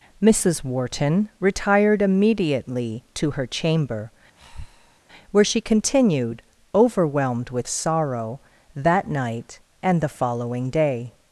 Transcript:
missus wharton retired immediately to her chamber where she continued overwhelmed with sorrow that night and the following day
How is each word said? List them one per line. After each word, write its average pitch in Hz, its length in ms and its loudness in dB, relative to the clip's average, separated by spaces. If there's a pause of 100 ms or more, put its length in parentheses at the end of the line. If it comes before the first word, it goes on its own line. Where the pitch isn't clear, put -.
(180)
missus 202 440 2
wharton 143 640 -2 (100)
retired 202 600 2
immediately 151 1120 0
to 151 180 -2
her 135 140 -6
chamber 123 640 -2 (1200)
where 208 140 4
she 226 160 0
continued 180 800 2 (340)
overwhelmed 143 760 2
with 123 180 -4
sorrow 131 760 -4 (360)
that 170 320 0
night 123 500 -6 (240)
and 180 180 2
the 156 80 -2
following 123 600 -4
day 127 440 -2 (180)